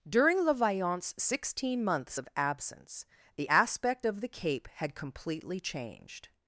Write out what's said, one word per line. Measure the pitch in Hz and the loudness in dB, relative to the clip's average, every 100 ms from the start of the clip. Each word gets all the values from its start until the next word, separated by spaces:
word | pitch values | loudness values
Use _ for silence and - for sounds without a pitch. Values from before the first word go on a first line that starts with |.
| 151 | 2
During | 226 302 370 | 6 6 6
Le | 330 | 4
Vaillant's | 262 226 190 180 180 - - | 4 2 2 0 0 -4 -6
sixteen | - 269 - - 262 247 | -2 -2 -4 -4 -2 0
months | 214 156 127 | 2 0 0
of | - 127 - | -8 -6 -2
absence, | 143 139 - - - - - _ _ | 0 -2 -8 -12 -16 -18 -18 _ _
the | - 143 | -8 4
aspect | 156 233 - 247 254 | 4 4 0 -2 0
of | 226 202 | -2 -2
the | 233 | -8
Cape | - 170 139 - | -4 -2 -2 -6
had | - 151 - | -8 -6 -6
completely | 143 - - 160 - 185 | -10 -8 -6 -6 -6 -8
changed. | - 147 117 50 - - - _ | -6 -8 -10 -12 -18 -18 -20 _